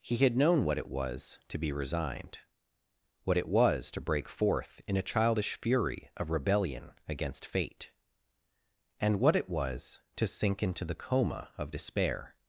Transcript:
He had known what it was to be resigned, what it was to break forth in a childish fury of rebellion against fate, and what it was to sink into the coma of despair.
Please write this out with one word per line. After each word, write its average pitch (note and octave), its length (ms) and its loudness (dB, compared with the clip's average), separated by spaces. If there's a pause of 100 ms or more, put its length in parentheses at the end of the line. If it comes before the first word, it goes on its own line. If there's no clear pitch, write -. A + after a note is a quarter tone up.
He A#2+ 140 -2
had B2 180 4
known C#3+ 300 4
what D2 140 2
it - 80 -6
was C2 500 -4 (100)
to - 120 -6
be D2+ 120 0
resigned, C#2+ 680 -4 (840)
what F2+ 140 2
it E2+ 100 0
was F2+ 440 2
to - 100 -6
break D2+ 260 0
forth - 600 -2
in G2 100 0
a F#2+ 60 0
childish A2 580 0
fury G2+ 560 0
of E2 140 -4
rebellion E2 640 0 (140)
against C#2+ 380 -4
fate, - 460 -4 (1080)
and G#2 200 4
what C3 160 6
it F#3 120 0
was C#2 520 -2 (160)
to - 100 2
sink - 380 0
into F#2 220 -2
the D#2+ 100 -4
coma - 600 -2
of D2+ 160 -6
despair. - 680 -2 (120)